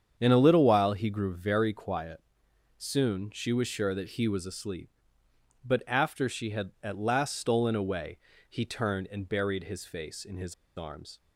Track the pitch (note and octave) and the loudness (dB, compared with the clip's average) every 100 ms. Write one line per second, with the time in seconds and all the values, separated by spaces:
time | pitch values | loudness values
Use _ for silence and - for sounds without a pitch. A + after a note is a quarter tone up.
0 | _ _ A#2+ B2 C#3+ E3+ C3 G#2+ G2+ G2+ | _ _ 6 8 8 8 8 6 4 0
1 | A2 G#2 G2 F2 F#2+ G#2 A2+ G2+ - F2 | -2 0 -2 -2 0 2 2 -2 -6 -6
2 | D#2+ D#2+ _ _ _ _ _ _ - C#3+ | -6 -14 _ _ _ _ _ _ -4 0
3 | B2+ F#2+ G#2 - A#2 A#2+ A#2+ - G2+ F#2+ | 0 0 -6 -6 -2 0 0 -2 -2 -2
4 | F2 - A2+ G2 F2+ - G#2 F2 E2+ _ | -6 -2 0 0 -4 -8 -8 -8 -12 _
5 | _ _ _ _ _ _ B2 B2+ - B2 | _ _ _ _ _ _ -2 -2 2 0
6 | D3+ - C3 - A2+ G#2+ F#2+ _ G#2+ G2 | 0 0 -4 -2 -6 -6 -8 _ -8 -4
7 | G#2+ B2+ C#3+ - - A#2 A#2 A2 F#2+ F2+ | 0 0 0 -4 0 2 2 0 -2 -4
8 | D#2 - _ _ _ - A2+ - A2 F#2+ | -6 -14 _ _ _ -8 -6 -2 -2 -2
9 | F#2+ G#2 F#2+ G2+ G2+ F#2+ G2 F#2 - E2+ | -6 -8 -4 -2 -2 -2 -6 -10 -10 -10
10 | D2+ - - F#2 F2+ - _ - D#2 D2+ | -10 -12 -12 -10 -10 -12 _ -12 -10 -12
11 | - - _ | -16 -20 _